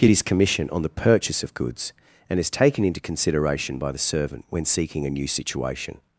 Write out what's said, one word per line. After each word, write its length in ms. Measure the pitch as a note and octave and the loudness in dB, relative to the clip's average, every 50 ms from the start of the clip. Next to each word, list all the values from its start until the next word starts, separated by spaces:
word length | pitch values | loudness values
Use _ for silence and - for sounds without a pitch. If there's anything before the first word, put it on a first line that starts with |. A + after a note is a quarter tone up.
Get 80 | B2 A2+ | 8 8
his 140 | G#2 - | 6 6
commission 480 | - - G2 F2+ G2 G2 - - D#2 - | 4 0 4 4 4 4 2 -2 -4 -4
on 100 | - F2 | -4 -4
the 80 | D#2 D#2+ | -4 -4
purchase 560 | _ - - A2+ A#2 G2+ - - - - - | _ 2 4 4 4 4 2 -2 -6 -6 -8
of 80 | - | -8
goods, 400 | _ - C2 A#1+ A#1+ - - - _ _ _ _ _ _ _ _ | _ -4 -4 -4 -4 -8 -12 -12 _ _ _ _ _ _ _ _
and 100 | F#2 F2+ | -2 -2
is 100 | E2 - | -2 -2
taken 360 | - - C3 D3 C#3+ - G#2 | 2 4 4 4 4 4 0
into 160 | F#2 E2 D#2+ | 0 0 -2
consideration 760 | - - E2 - - F2+ D2+ D2+ D2+ D2 C#2+ C#2+ - - C#2 C2 | -6 -6 -6 -2 0 0 2 2 2 0 0 -2 -4 -6 -6 -4
by 140 | C#2 C#2 | -4 -6
the 60 | C2+ C2+ | -4 -4
servant 480 | - - - D#2 D2 C#2+ - A#1+ - _ | -4 -2 -2 -2 -2 -2 -6 -12 -10 _
when 160 | - E2+ D#2 | -4 -4 -2
seeking 400 | - - F#2 E2 D#2 - D#2 C#2+ | -2 0 -2 -2 -2 -4 -4 -4
a 60 | C#2 | -2
new 180 | C#2+ C#2 C#2 C#2 | -2 -2 -4 -4
situation. 720 | - C2+ C2 - - C2+ B1+ C2 C2 - - - - - _ _ _ | -4 -6 -6 -6 -6 -4 -4 -4 -4 -6 -10 -12 -12 -16 _ _ _